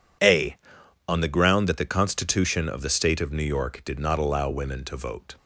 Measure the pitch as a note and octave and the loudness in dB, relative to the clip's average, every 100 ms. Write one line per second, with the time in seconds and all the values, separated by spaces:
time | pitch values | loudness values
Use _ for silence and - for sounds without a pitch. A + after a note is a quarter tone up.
0 | _ _ C#3+ E2+ B1+ - - - - _ | _ _ 4 6 2 -8 -20 -20 -20 _
1 | - E2+ D#2+ C#2+ F2+ G2 G2 E2 - F#2+ | -2 0 2 4 6 6 2 -2 -2 0
2 | G2 - F2 G2 F2+ - D#2 C#2 C#2 - | 0 -2 -2 0 0 0 -4 -4 -4 0
3 | E2 D#2+ D2+ D2+ D2+ C#2+ B1+ - - C#2 | 0 0 -2 -2 -2 -2 -4 -8 -10 -4
4 | D2+ D2+ D2 C#2+ C#2+ C#2 C#2 C2 C2 C2 | -2 0 0 0 -2 -4 -6 -8 -8 -10
5 | B1 A1+ - - | -10 -12 -16 -20